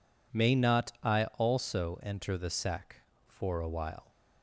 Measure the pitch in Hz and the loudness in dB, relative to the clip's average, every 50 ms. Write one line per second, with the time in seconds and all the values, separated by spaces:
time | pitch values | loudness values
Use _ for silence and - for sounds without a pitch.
0 | _ _ _ _ _ _ - 110 113 120 131 131 123 120 120 120 117 - - - | _ _ _ _ _ _ 0 2 4 4 6 4 4 4 4 2 2 -2 -12 -4
1 | - 113 107 107 110 - - - 113 117 127 135 - - - 98 87 85 87 - | 0 2 2 2 2 0 0 0 2 2 2 0 -2 -2 -2 -2 -2 -2 -4 -6
2 | - 101 101 95 - - 95 87 90 85 - - - 98 85 80 - _ - - | -6 -8 -6 -6 -4 -4 -4 -2 -2 -4 -4 -2 -2 -2 -4 -4 -8 _ -20 -20
3 | _ _ _ _ _ _ _ - 104 95 87 85 82 82 82 80 78 78 - - | _ _ _ _ _ _ _ -6 -4 -2 -2 -2 -2 -4 -4 -4 -4 -6 -8 -10
4 | - - _ _ _ _ _ _ | -18 -20 _ _ _ _ _ _